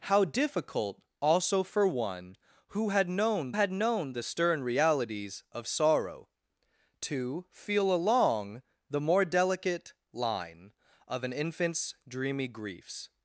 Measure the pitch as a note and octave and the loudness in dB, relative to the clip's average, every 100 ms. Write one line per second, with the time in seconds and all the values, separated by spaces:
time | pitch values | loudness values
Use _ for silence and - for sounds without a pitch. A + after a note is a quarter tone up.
0 | - G3+ F3+ A3 D4 F3+ - B2+ G#2 G2 | 4 4 4 2 0 -2 -4 -4 -4 -6
1 | _ _ D3 F3 - G3 F#3+ G#3 G3 C3 | _ _ 2 2 2 0 0 2 2 2
2 | G#2+ F2+ F2+ F#2+ _ _ _ G3+ A3 G3 | -2 -6 -12 -18 _ _ _ -4 0 2
3 | F3+ F3+ A3 G#3 C3 G#3 G3+ F#3+ A3+ A3 | 2 0 0 0 -2 0 0 0 0 0
4 | C#3+ B2 - - E3+ D#3 B2 B2 D#3+ D3 | -2 -4 -6 0 2 2 0 2 4 2
5 | A2+ G#2 G2+ - _ A#2+ A2 - D#3 D3 | 0 -4 -6 -10 _ -10 -6 2 4 4
6 | F#2+ D2 - _ _ _ _ _ _ _ | 0 -10 -18 _ _ _ _ _ _ _
7 | - C#3 B2 D#3 - - - G3+ G3 F3+ | -4 -2 -2 -4 -10 -14 -2 2 2 2
8 | F#3 B3+ F3+ A2 G2+ A2+ _ _ _ C#3+ | 4 4 4 2 -4 -12 _ _ _ -2
9 | D3 F#3 F#3 F3+ F#3 F#3 F#3 F3 - _ | 2 2 4 2 2 0 -2 -4 -8 _
10 | _ A#2 A#2+ G2+ E2+ E2 G2 _ _ _ | _ -4 -2 -2 -6 -14 -20 _ _ _
11 | - B2 B2 B2+ D#3+ D#3 E3+ E3 - - | -8 -4 -4 -2 -4 0 -2 0 -4 -8
12 | - B2+ C3+ C#3 C3 A2 G#2+ F2 - - | -12 -4 -2 -2 -4 -6 -8 -8 -12 -12
13 | - _ | -14 _